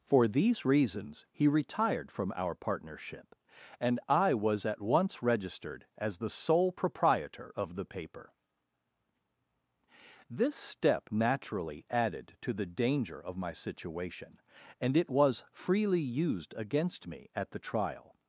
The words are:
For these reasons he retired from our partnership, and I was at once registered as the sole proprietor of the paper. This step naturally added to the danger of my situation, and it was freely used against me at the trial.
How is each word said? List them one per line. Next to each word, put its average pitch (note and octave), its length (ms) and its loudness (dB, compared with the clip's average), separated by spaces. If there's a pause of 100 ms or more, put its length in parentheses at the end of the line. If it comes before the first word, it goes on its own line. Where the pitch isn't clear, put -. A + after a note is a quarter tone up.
For B2 240 6
these F3 380 2
reasons A2 640 0
he D3 160 2
retired D3 640 0
from G2 240 -2
our F2+ 200 -2
partnership, - 800 -8 (440)
and B2 200 2 (100)
I E3+ 240 4
was G#2+ 320 2
at G#2+ 160 -2
once C#3+ 400 2
registered F#2+ 640 -2 (120)
as G#2 200 -4
the G#2+ 120 -4
sole F3 420 2
proprietor C3 840 0
of F2 220 -4
the F#2 100 -4
paper. - 480 -12 (2000)
This A3+ 240 0
step - 540 0
naturally G#2+ 800 0
added G#2 500 0
to B2 120 -2
the G2+ 120 -2
danger F#2 580 -2
of F2+ 140 -8
my F2+ 160 -6
situation, E2+ 880 -8 (400)
and C3 160 0
it E3 140 0
was C3+ 400 4
freely F#3+ 500 0
used B2+ 540 -2
against C#3 520 -2
me C#2+ 280 -12
at G2 160 -4
the G2 80 -8
trial. F2+ 580 -4 (120)